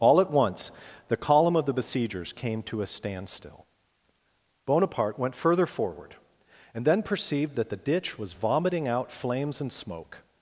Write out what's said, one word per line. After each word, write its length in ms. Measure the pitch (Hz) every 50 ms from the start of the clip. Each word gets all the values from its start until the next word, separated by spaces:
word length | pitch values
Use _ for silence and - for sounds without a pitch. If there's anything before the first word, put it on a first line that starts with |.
All 180 | 113 120 143 175
at 120 | 190 185
once 400 | 151 143 123 98 92 - - - - - - - - - _
the 100 | _ 120
column 380 | - - - 147 147 170 170 175
of 120 | 165 139
the 60 | 135 127
besiegers 600 | 127 120 - - 135 120 110 101 92 85 - -
came 300 | - - 117 110 110 107
to 180 | - - 107
a 60 | 101
standstill. 760 | - - - - 104 98 92 98 92 - - - 73 - - - _ _ _ _ _ _ _ _ _ _ _ _ _ _ _ _ _ _ _ _
Bonaparte 540 | - 139 165 190 185 - - 110 104 107 -
went 160 | 123 131 -
further 300 | - - 165 175 180 180
forward, 500 | - - - 113 92 78 76 - - - - _ _ _ _ _ _ - - - - -
and 120 | 117 120
then 160 | 151 170 214
perceived 540 | - - 208 185 - - 147 143 147 147 135
that 140 | 120 110 -
the 60 | 104
ditch 420 | 92 - 135 156 185 180 - -
was 160 | - 107 92
vomiting 560 | - - - 110 127 156 175 185 180 170 151
out 240 | 127 117 123 120 -
flames 480 | - - - 123 120 131 143 147 139 -
and 120 | 147 123
smoke. 480 | - - - - 87 82 82 _ - - _ _ _ _